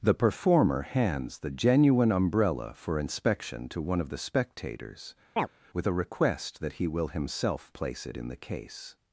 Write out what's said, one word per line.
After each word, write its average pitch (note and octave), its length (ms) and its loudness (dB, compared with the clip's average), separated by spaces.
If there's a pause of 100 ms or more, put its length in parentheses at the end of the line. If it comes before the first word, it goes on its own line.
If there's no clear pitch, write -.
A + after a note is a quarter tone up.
The G2+ 120 4
performer A2+ 640 4
hands D2 560 -2
the D2+ 140 -6
genuine B2 600 4
umbrella F2+ 640 2
for - 260 -4
inspection D2 680 -2
to F2 120 -6
one F2 200 0
of D2 80 -4
the D2+ 80 -6
spectators, - 960 -6 (600)
with F2 120 -2
a G#2 60 2
request F2+ 720 -2
that D2+ 180 -6
he F2+ 80 0
will D#2+ 220 -2
himself D#2 680 -4
place B1+ 320 -8
it B1 100 -10
in A#1+ 140 -8
the B1+ 80 -10
case. - 580 -12 (180)